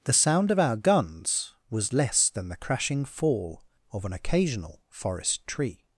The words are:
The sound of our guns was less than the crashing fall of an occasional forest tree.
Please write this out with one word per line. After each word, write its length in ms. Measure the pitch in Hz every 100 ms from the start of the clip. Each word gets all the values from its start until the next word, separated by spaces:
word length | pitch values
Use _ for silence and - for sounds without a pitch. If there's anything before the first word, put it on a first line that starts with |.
The 80 | -
sound 380 | - 156 170 202
of 100 | 190
our 180 | 156 110
guns 760 | 180 196 87 80 - - - _ _
was 220 | 110 104
less 380 | 131 139 - -
than 180 | 107 90
the 80 |
crashing 480 | 87 - 131 - 139
fall 600 | 139 - 160 113 87 80 - _ _
of 140 | 104
an 80 | 95
occasional 680 | 92 - 175 180 113 80 - _
forest 560 | - 101 90 - -
tree. 380 | - - 135 - _